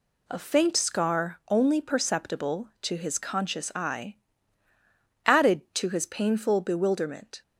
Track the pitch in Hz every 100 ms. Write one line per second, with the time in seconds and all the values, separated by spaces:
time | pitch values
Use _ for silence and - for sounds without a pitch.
0 | _ _ _ - - 285 339 - - -
1 | 165 170 170 170 _ 208 269 302 294 262
2 | - 165 - 165 143 165 233 _ - 170
3 | 165 - - 196 190 160 - 180 165 123
4 | 196 - _ _ _ _ _ _ _ _
5 | _ _ - 285 277 170 _ - 185 180
6 | - - 208 220 220 202 180 175 190 185
7 | 156 139 - - _